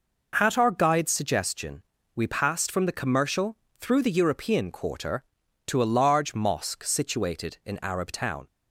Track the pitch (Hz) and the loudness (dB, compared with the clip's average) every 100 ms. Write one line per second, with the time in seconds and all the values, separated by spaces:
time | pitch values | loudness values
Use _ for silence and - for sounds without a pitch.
0 | _ _ _ - 214 247 240 175 160 165 | _ _ _ 2 2 4 2 4 4 4
1 | 160 - 147 117 90 - 76 71 _ _ | 2 -2 0 0 0 -6 -10 -12 _ _
2 | _ - 113 - 143 160 - 196 180 - | _ -2 -2 0 0 0 -2 0 -2 -2
3 | 131 131 139 - 202 220 _ _ - 262 | 0 0 2 0 -2 -6 _ _ 0 2
4 | 247 175 165 135 - 202 90 - 90 - | 4 2 2 0 0 0 0 -4 -6 -4
5 | 78 110 _ _ _ _ - 135 113 120 | -4 -6 _ _ _ _ -2 0 2 4
6 | 139 147 147 110 107 78 - - - - | 4 4 0 0 0 0 -6 -8 -4 -2
7 | - 120 92 80 82 - - 101 95 92 | -2 0 -2 -2 -8 -10 -10 -8 -4 -4
8 | 87 - 120 73 - _ _ | -4 -4 -4 -6 -12 _ _